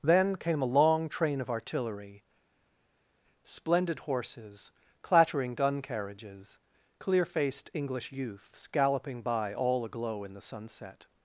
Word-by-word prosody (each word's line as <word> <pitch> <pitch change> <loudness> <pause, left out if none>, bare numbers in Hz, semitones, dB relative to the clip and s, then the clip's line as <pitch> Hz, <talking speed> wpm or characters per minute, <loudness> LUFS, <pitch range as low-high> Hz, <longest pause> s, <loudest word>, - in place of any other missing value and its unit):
Then 185 +5 +6
came 165 -5 -1
a 125 -1 -1
long 160 +3 +6
train 150 -3 0
of 130 - -5
artillery; 105 -3 -5 1.2
splendid 170 -3 0
horses, 115 -6 -6 0.3
clattering 140 -7 +5
gun 140 0 +1
carriages, 100 -5 -9 0.4
clear 185 -2 +3
faced 140 -4 -1
English 135 -6 -4
youths 120 -7 -8
galloping 140 -3 +1
by 115 -4 -1
all 125 +1 +1
aglow 115 -2 -5
in 100 -1 -11
the 100 - -14
sunset. 110 0 -10
130 Hz, 125 wpm, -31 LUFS, 110-150 Hz, 1.2 s, Then